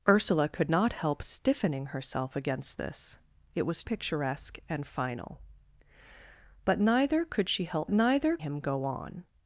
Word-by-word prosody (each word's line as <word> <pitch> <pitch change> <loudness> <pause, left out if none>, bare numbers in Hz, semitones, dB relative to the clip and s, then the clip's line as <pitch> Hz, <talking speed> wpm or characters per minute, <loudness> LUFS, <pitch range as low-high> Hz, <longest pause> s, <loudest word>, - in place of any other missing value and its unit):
Ursula 190 -7 +6
could - - -1
not 200 +9 +4
help 150 -3 -2
stiffening 195 - 0
herself 130 -1 -5
against 140 -1 -4
this, - - -8 0.4
it - - 0
was 170 0 -1
picturesque 150 - -3
and 150 -3 -4
final. 125 -2 -6 1.2
But - - +3
neither 270 +10 +4
could 205 - -1
she 185 - +2
help 160 -1 -3
neither 270 +10 +4
him 145 0 -5
go 135 -1 -2
on. 175 +7 -6
165 Hz, 140 wpm, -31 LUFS, 140-215 Hz, 1.2 s, Ursula